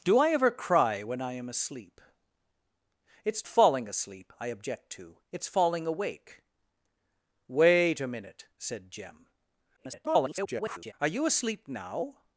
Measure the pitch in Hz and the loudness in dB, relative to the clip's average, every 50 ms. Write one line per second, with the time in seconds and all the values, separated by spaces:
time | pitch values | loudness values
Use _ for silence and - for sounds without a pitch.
0 | _ 175 208 247 294 320 320 269 262 240 240 - - - 180 160 131 113 104 101 | _ 6 6 6 6 4 4 4 2 2 2 0 -2 4 4 4 6 4 0 -4
1 | 104 110 123 123 131 127 127 127 123 123 120 - - - 143 123 101 87 _ - | -4 -6 -6 -4 -4 -6 -6 -8 -10 -8 -6 -6 -6 -6 -8 -12 -14 -16 _ -20
2 | - _ _ _ _ _ _ _ _ _ _ _ _ _ _ _ _ _ _ _ | -20 _ _ _ _ _ _ _ _ _ _ _ _ _ _ _ _ _ _ _
3 | _ _ _ _ _ 214 214 - - - - 233 226 175 135 131 117 104 98 - | _ _ _ _ _ -4 -4 -4 -10 0 6 6 6 6 6 2 -4 -6 -8 -8
4 | - 104 98 95 90 _ - _ 117 120 117 101 98 135 120 - _ _ - - | -8 -10 -12 -18 -18 _ -14 _ -8 -8 -8 -8 -6 -8 -8 -8 _ _ -16 -16
5 | 90 82 85 _ _ _ - 170 - - - 196 175 170 170 170 160 165 160 165 | -16 -18 -20 _ _ _ -10 -10 -10 -2 2 2 2 2 2 -2 -4 -4 -4 -2
6 | 202 160 80 - _ - - _ _ _ _ _ _ _ _ _ _ _ _ _ | -4 -6 -6 -10 _ -20 -20 _ _ _ _ _ _ _ _ _ _ _ _ _
7 | _ _ _ _ _ _ _ _ _ - 127 139 160 170 175 175 175 170 156 - | _ _ _ _ _ _ _ _ _ -4 2 6 6 6 6 6 4 2 0 -2
8 | 139 123 123 113 98 92 - - - _ _ _ - - 123 104 92 92 - 107 | -6 -6 -8 -10 -12 -14 -20 -20 -20 _ _ _ -10 -10 -10 -10 -12 -16 -16 -16
9 | 95 87 82 _ _ _ _ _ _ _ _ _ _ _ _ _ _ 131 - - | -16 -16 -18 _ _ _ _ _ _ _ _ _ _ _ _ _ _ -16 -16 -10
10 | _ 302 320 170 135 - - 190 196 - 120 110 214 214 - 87 82 107 - _ | _ 2 2 2 2 2 -2 -4 -4 -4 -4 -4 -4 -4 -6 -8 -12 -14 -8 _
11 | 147 156 170 254 311 320 - - 247 226 220 208 _ - 131 101 92 90 - 147 | -4 -2 -2 0 0 0 0 0 -2 -4 -4 -6 _ -10 -10 -8 -8 -6 -6 -6
12 | 240 285 277 _ _ _ _ | -6 -6 -10 _ _ _ _